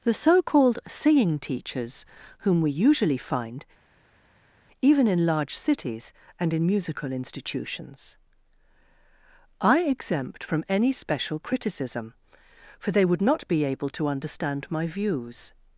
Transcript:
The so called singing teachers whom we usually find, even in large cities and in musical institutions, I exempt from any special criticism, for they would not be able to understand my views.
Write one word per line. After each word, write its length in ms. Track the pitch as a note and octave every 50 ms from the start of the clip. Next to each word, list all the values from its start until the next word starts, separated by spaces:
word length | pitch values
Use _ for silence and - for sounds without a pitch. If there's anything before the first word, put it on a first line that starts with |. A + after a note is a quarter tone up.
| _
The 100 | A#3 A3
so 260 | - - D#4 F4 F#4
called 380 | - - - D4 C4+ B3 A3+ - _
singing 500 | - - - - D4+ D#4 C#4+ A3 E3+ D#3
teachers 680 | D3 - - C3 - - - - C3+ A#2+ A#2 - - - - - - - - - _
whom 200 | - G3+ F3+ E3+
we 120 | D#3+ D3+
usually 460 | C#3 D3 G3+ C#4+ D4+ - A3 E3 C3+
find, 480 | B2+ - - - B2 A#2 A#2 A#2 C3 - _ _ _ _ _ _ _ _ _ _ _ _ _ _ _ _ _ _ _ _ _ _ _
even 280 | - C#4 D4+ C#4+ B3+ G#3+
in 180 | F#3 F3 E3+
large 280 | E3+ D#3+ D#3 D3 - -
cities 580 | - - - D4 - - C3 A2+ A2+ - - _ _ _ - _ _
and 160 | F3+ E3 E3
in 120 | D#3+ E3
musical 440 | F3 G3+ G#3 F3 - C#3+ - - C3+
institutions, 1040 | C3 C3 B2+ - - C#3 - - - B2+ A#2 - - - B2+ B2+ C3 - - - - _ _ _ _ _ _ _ _ _ _ _ _ _ _ _ _ _ _ _ _ _ _ _ _ _ _ _ _ _
I 200 | - G3+ B3+ E4
exempt 640 | F4+ D4+ C4 _ - - F3+ C#3+ B2+ - - - -
from 200 | - E3+ D3+ - -
any 240 | F#3+ G3 A#3 C4
special 480 | C4 - - - D#3 C#3 - - D#3 D#3
criticism, 760 | - - B3+ B3+ - - - - C3+ B2 - A#2+ A2 A2+ - _ _ _ - _ _ _ _ - - - - _
for 140 | - G#3
they 120 | F3 G3+ F#3+
would 180 | F3 F3 D3+
not 260 | G3 A#3 D4+ - - -
be 160 | F3+ D3+ D3
able 240 | C3+ C3+ - C#3+ C#3
to 160 | - - D#3
understand 600 | D3 C#3+ C#3 C3+ D3+ - - D#3+ D3 C#3+ C#3+ C#3 -
my 160 | D#3+ D#3 E3
views. 680 | E3 D#3+ G3 G#3 G#3+ F3 C3 A#2+ A#2+ A#2+ - - - _ _ _ _ _